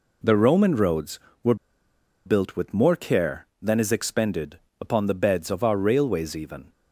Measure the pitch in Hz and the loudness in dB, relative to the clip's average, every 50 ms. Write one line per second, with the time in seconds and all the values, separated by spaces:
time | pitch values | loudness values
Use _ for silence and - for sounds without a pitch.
0 | _ _ _ _ - 107 110 104 107 123 160 190 208 196 156 107 104 87 82 78 | _ _ _ _ 0 2 4 4 6 4 6 4 4 2 2 2 2 0 0 -2
1 | 76 - - - _ _ _ _ _ 120 120 104 _ _ _ _ _ _ _ _ | -4 -8 -14 -18 _ _ _ _ _ 0 0 0 _ _ _ _ _ _ _ _
2 | _ _ _ _ _ 98 110 101 95 - - 92 87 - - 98 123 170 175 - | _ _ _ _ _ 0 0 0 0 -2 -4 -8 -6 -4 0 2 2 2 2 0
3 | - - 131 95 85 76 69 - - _ _ _ 95 104 110 113 110 101 117 101 | -2 -2 0 0 0 -2 -4 -10 -16 _ _ _ -4 -2 0 0 0 0 -2 -4
4 | - - - 117 110 107 87 85 78 73 - - _ _ _ _ - _ 120 110 | -4 -4 -2 -2 -2 -2 -4 -6 -8 -10 -14 -20 _ _ _ _ -8 _ -2 0
5 | 101 101 98 92 95 104 95 87 80 - 101 90 120 113 104 98 98 104 117 143 | 0 0 -2 0 0 0 0 0 -2 -6 -6 -2 -2 -2 0 0 0 0 2 0
6 | 147 127 98 82 82 78 - 80 78 71 76 69 65 - _ _ _ _ | 0 0 -2 -4 -4 -6 -8 -12 -12 -12 -14 -16 -18 -20 _ _ _ _